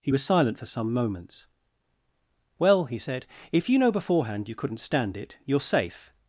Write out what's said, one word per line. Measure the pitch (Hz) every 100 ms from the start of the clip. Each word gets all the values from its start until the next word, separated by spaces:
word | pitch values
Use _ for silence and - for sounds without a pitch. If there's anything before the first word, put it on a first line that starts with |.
He | -
was | 135
silent | - 185 127 -
for | 110
some | - 113
moments. | 123 117 95 87 - _ _ _ _ _ _ _ _ _ _ _ _
"Well," | 180 196 139
he | 117
said, | - 127 - - -
"if | 170 -
you | 262
know | 254
beforehand | 202 - 170 110 104 104
you | 110
couldn't | - 113
stand | - 147 107 95
it, | - -
you're | - 135
safe." | - 170 87 - - _